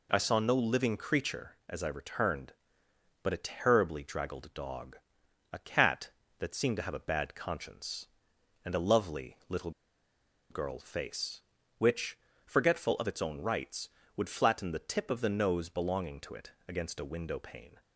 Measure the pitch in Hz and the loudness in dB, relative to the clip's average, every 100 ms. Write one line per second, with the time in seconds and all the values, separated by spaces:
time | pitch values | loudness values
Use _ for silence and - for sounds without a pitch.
0 | _ 101 - 110 110 131 113 123 127 104 | _ 2 6 4 4 2 4 2 2 0
1 | - 147 - 64 - _ - 87 82 69 | 0 0 0 -6 -12 _ -10 -4 -4 -4
2 | - - 107 73 67 - _ _ _ _ | -8 0 0 0 -6 -20 _ _ _ _
3 | _ _ 95 90 - - 127 117 87 76 | _ _ -4 -2 -6 0 6 6 6 -2
4 | 73 80 71 67 - - 69 64 64 - | -6 -4 -4 -6 -10 -8 -6 -6 -10 -18
5 | _ _ _ _ _ - - - 113 65 | _ _ _ _ _ -14 -2 4 4 4
6 | - _ _ _ 87 - 135 101 92 71 | -8 _ _ _ -6 -2 0 0 -4 -6
7 | - 78 73 - - 80 - - - - | -2 0 -2 -6 -6 -6 -8 -12 -10 -10
8 | - _ _ _ _ _ 90 87 90 113 | -12 _ _ _ _ _ -2 0 6 6
9 | 92 73 64 - _ 90 85 - _ _ | 4 -6 -8 -16 _ -4 -4 -10 _ _
10 | _ _ _ _ _ - 71 64 - 85 | _ _ _ _ _ -6 -6 -6 -6 -6
11 | 67 - - - _ _ _ _ - - | -4 -6 -8 -10 _ _ _ _ 4 4
12 | - - _ _ - - 127 - - - | -6 -10 _ _ 0 4 4 2 0 0
13 | 107 - 82 76 98 95 - - - _ | -2 -2 -4 -2 -2 -2 -4 -10 -12 _
14 | _ - 98 - 120 - 92 78 - - | _ -6 -4 2 2 2 -2 -4 -2 -4
15 | - 120 113 101 101 87 85 - 87 92 | -2 0 0 2 2 2 0 -2 0 0
16 | 85 69 - 53 - _ - 87 82 - | -2 -8 -12 -14 -14 _ -6 -6 -4 -6
17 | 73 82 82 71 - 60 - - _ | -6 -6 -4 -6 -6 -16 -18 -20 _